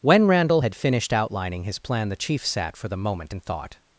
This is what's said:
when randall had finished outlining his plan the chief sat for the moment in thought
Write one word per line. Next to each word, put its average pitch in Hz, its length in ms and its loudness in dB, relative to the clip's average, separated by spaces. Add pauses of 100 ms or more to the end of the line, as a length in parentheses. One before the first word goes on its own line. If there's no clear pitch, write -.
when 196 220 6
randall 170 360 4
had 120 160 0
finished 127 360 0
outlining 92 540 -2
his 101 120 -6
plan 113 300 -2
the 98 80 -4
chief 147 300 -4
sat 85 320 -4
for - 100 -10
the 95 80 -6
moment 95 400 -6
in 98 80 -10
thought - 380 -10 (220)